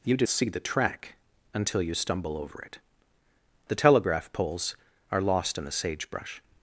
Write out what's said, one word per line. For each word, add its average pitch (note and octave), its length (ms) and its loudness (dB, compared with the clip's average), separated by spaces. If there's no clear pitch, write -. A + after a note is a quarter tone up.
You B2+ 140 2
do B2+ 100 4
see A#2 220 0
the F2+ 100 -4
track - 560 -2
until G#2 280 0
you E2 120 -2
stumble E2 440 -2
over D2 240 -10
it, - 160 -16
the G#2+ 80 -2
telegraph F#2 560 4
poles F2 440 -4
are F#2+ 100 2
lost F#2+ 360 0
in D#2+ 60 -6
the C#2+ 80 -8
sagebrush. - 720 -6